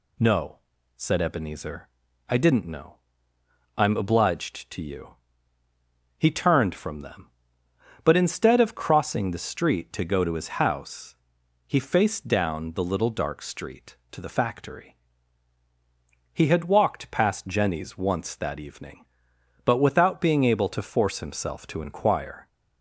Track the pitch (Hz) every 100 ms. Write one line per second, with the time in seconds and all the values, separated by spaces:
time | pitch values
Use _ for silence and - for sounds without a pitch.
0 | _ _ 113 95 73 - _ _ _ _
1 | - 92 82 80 78 76 78 78 - _
2 | _ _ - 123 160 127 87 78 82 _
3 | _ _ _ _ _ _ _ - 104 107
4 | 101 113 101 - - - - - 76 69
5 | - _ _ _ _ _ _ _ _ _
6 | _ _ 160 165 180 156 101 - - 76
7 | 69 - - _ _ _ _ _ _ -
8 | - 170 180 - 220 240 220 - - 151
9 | - - 95 87 - - 170 95 - -
10 | 85 95 85 82 - - 143 71 - -
11 | - _ _ _ _ _ _ 139 - 180
12 | 214 - 117 104 82 80 80 87 90 95
13 | 117 110 73 - - - 80 65 - _
14 | _ - 87 - 117 - - - - _
15 | _ _ _ _ _ _ _ _ _ _
16 | _ _ _ - 151 170 170 202 190 -
17 | - - 107 - - 95 104 82 - -
18 | 95 87 - - 73 71 73 - 71 -
19 | _ _ _ _ _ _ - 123 143 156
20 | 185 - 170 147 127 107 98 - - 123
21 | 101 - 76 - - 71 - 82 73 -
22 | 110 85 67 - _ _ _ _